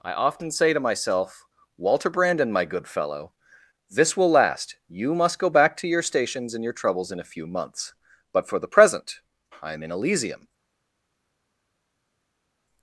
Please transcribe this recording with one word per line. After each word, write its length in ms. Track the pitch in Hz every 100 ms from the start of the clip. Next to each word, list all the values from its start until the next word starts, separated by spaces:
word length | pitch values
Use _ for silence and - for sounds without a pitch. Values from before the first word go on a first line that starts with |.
I 100 | 95
often 380 | 82 131 - 165
say 220 | - 160
to 60 | 151
myself, 640 | 127 101 - 92 95 - _ _ _ _
'Walter 320 | 90 139 185
Brandon, 420 | 170 180 170 123
my 140 | 98
good 220 | 85 90 -
fellow, 460 | 95 73 73 76 _ _ - _ _ _
this 280 | - 160 -
will 140 | 180
last; 460 | 151 101 65 - - _
you 260 | 87 127
must 260 | 170 170 -
go 100 | 180
back 280 | 156 156 -
to 100 | 180
your 140 | 170
stations 520 | - 151 120 135 120
and 100 | 113
your 100 | 117
troubles 380 | - 107 92 92
in 80 | 90
a 40 |
few 220 | 85 85
months;' 480 | 80 90 71 - - _ _ _ _
but 140 | - -
for 120 | 95
the 80 | -
present 520 | - 208 104 - - _ _ _ -
I 120 | 76
am 100 | 78
in 80 | 80
Elysium." 560 | 90 139 196 104 64 _ _ _ _ _ _ _ _ _ _ _ _ _ _ _ _ _ _ _ _ _ _ _ _